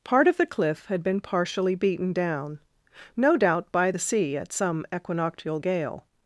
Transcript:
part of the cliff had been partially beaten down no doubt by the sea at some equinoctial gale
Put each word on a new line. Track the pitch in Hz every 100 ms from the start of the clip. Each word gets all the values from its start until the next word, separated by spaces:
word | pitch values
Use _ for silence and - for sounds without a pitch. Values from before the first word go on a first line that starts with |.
part | - 254 330
of | 349
the |
cliff | 330 - 160 156 -
had | 190
been | 180 196
partially | - 180 175 - 185
beaten | 185 196 180 185
down | 180 175 147 147 151 _ _ _ - -
no | - 269 320
doubt | 196 170 -
by | 180 185
the | 180
sea | - 226 156 139
at | -
some | - 185 160 -
equinoctial | 175 - 170 165 - 156 156
gale | 180 185 139 - _ _